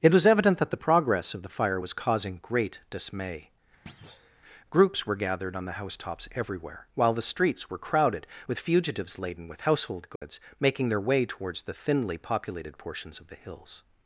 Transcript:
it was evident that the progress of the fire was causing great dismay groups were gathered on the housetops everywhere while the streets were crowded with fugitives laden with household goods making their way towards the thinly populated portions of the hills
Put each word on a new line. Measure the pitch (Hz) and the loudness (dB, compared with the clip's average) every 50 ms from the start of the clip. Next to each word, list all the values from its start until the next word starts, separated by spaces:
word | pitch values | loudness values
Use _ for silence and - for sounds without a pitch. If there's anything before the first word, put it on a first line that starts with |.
it | - 160 165 | 8 8 8
was | 185 160 | 10 8
evident | 214 220 208 202 208 185 | 8 6 8 6 4 4
that | - 151 - | 4 0 -2
the | - | -2
progress | - - - 160 175 156 123 104 90 85 - - | -4 2 4 4 4 6 4 0 0 0 -6 -8
of | 98 92 | -8 -10
the | 95 - | -12 -4
fire | - 117 101 95 | -2 0 0 0
was | 92 92 90 | -2 -4 -6
causing | - - - - 113 107 95 98 92 87 | -8 -4 0 0 0 0 0 -4 -8 -10
great | - - 117 123 110 95 - - _ _ | -8 -2 0 0 0 -2 -6 -14 _ _
dismay | - 95 - - - 98 95 92 85 76 - _ _ _ _ _ _ _ _ - - _ - - - - _ _ _ _ _ - - - _ _ | -10 -10 -8 -8 -6 -6 -6 -8 -8 -10 -14 _ _ _ _ _ _ _ _ -20 -20 _ -20 -20 -20 -20 _ _ _ _ _ -20 -20 -20 _ _
groups | - 160 196 190 196 - - | 6 6 6 6 4 -4 -2
were | 107 101 | -2 -2
gathered | 98 101 92 92 90 95 95 90 | -2 0 -2 -2 -2 -4 -6 -6
on | 95 92 | -6 -8
the | 92 90 98 | -8 -8 -8
housetops | 101 95 - - - 95 85 - - - - | -8 -10 -10 -10 -8 -10 -8 -8 -10 -8 -6
everywhere | 127 117 - 98 85 80 76 78 - - _ _ | -6 -4 -4 -6 -8 -8 -12 -14 -16 -20 _ _
while | 135 120 117 113 | 2 2 2 2
the | 117 | 0
streets | - - - - 180 175 120 - - _ | -4 -4 0 0 0 0 0 -2 -8 _
were | 92 | -10
crowded | 90 - - - 156 151 127 101 78 - _ - - - | -12 -6 0 2 4 4 4 2 -2 -10 _ -20 -16 -6
with | - 123 | -6 -6
fugitives | - - - 165 175 165 156 113 - 90 - - | -4 0 2 2 2 2 0 -4 -4 -6 -6 -6
laden | - 92 90 85 82 85 | -6 -6 -6 -6 -8 -12
with | 82 78 - | -14 -14 -4
household | - 156 156 - - - 101 87 - | 0 0 2 2 0 -4 -6 -10 -8
goods | _ - - - 78 - - - - - _ | _ -14 -14 -14 -14 -14 -18 -18 -20 -6 _
making | 139 139 131 - 131 120 | 2 2 2 2 0 0
their | 107 101 | 0 0
way | 98 117 139 135 123 | 2 2 2 2 2
towards | 107 - - 98 92 87 - - | -2 -4 -8 -8 -6 -6 -6 -10
the | - 92 | -10 -12
thinly | - - - 143 139 120 95 85 | -6 -2 0 0 2 0 -2 -4
populated | 85 - - 117 104 - - 92 85 80 78 73 | -6 -4 -4 -4 -4 -2 -6 -8 -8 -10 -10 -14
portions | - - 85 78 - - 82 80 | -12 -12 -10 -10 -10 -12 -12 -14
of | - - | -16 -16
the | 80 80 | -18 -20
hills | - - - 82 - - - - - _ _ _ _ _ | -16 -14 -14 -14 -14 -14 -16 -16 -16 _ _ _ _ _